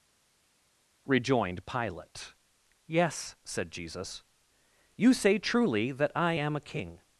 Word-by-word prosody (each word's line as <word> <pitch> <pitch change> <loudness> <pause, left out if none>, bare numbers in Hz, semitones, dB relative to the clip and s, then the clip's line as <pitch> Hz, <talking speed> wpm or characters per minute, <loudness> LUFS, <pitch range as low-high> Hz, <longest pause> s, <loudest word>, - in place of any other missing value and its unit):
rejoined 120 -8 +1
Pilate. - - -7 0.5
"Yes," 165 -2 0
said 80 - -6
Jesus, 85 -1 -9 0.7
"you 250 +7 +7
say 215 -5 +4
truly 210 - +2
that 145 +1 0
I 170 +2 +2
am 150 -2 -1
a 145 - -4
king. 85 -8 -9
145 Hz, 110 wpm, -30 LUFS, 110-175 Hz, 0.7 s, you